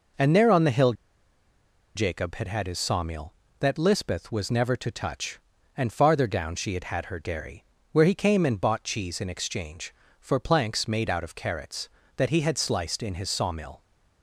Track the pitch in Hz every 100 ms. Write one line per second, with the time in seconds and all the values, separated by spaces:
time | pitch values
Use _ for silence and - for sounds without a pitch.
0 | _ - 139 175 233 180 160 120 127 113
1 | _ _ _ _ _ _ _ _ _ -
2 | 101 - 87 - 98 110 92 90 - 95
3 | 82 80 80 _ _ _ 139 - 175 202
4 | - 87 - 110 95 117 120 123 117 -
5 | 90 69 - - _ _ _ - 120 -
6 | 147 151 120 92 80 87 113 90 - 87
7 | - 87 90 80 71 - _ _ _ 151
8 | 160 202 202 208 156 107 113 110 - 113
9 | 90 - 95 90 - 110 78 78 - _
10 | _ _ - 135 - 160 107 - - 110
11 | 110 87 82 - 107 82 69 - - _
12 | _ - 127 160 151 139 - 104 85 -
13 | 110 87 101 - 98 80 69 67 _ _
14 | _ _